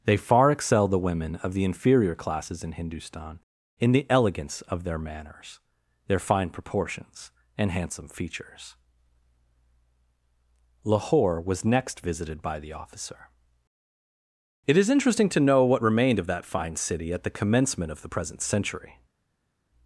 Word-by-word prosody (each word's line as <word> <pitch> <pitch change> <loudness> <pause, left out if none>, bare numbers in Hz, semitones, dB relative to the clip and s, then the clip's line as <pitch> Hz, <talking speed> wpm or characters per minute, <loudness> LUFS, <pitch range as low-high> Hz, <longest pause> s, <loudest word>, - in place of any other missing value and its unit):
They 105 -2 +5
far 130 +6 +6
excel 110 -8 +3
the 95 -1 +1
women 85 -3 -3
of 95 +1 -6
the 95 0 -1
inferior 95 +1 +3
classes 80 +2 -7
in 80 -1 -9
Hindustan 80 0 -11 0.4
in 120 +1 +4
the 135 +3 +4
elegance 100 - +1
of 90 -3 -7
their 85 -3 -5
manners, 75 -1 -13 0.5
their - - +1
fine 95 -4 0
proportions, - - -7 0.3
and 105 - 0
handsome 85 -2 -6
features." - - -11 2.1
Lahore 105 - +2
was 90 +3 -4
next 125 +3 +1
visited 85 -3 -7
by 80 -2 -6
the 75 +1 -14
officer. - - -13 1.4
It 140 - +4
is 200 +4 +6
interesting 245 -7 +4
to 175 - +1
know 135 -2 +6
what 130 -1 +3
remained 115 0 +3
of 90 - -6
that 90 -1 -4
fine 80 -3 -5
city 80 +1 -3
at 90 - -6
the - - -3
commencement 110 - 0
of 75 - -13
the - - -14
present - - -7
century. - - -3
95 Hz, 145 wpm, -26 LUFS, 80-125 Hz, 2.1 s, far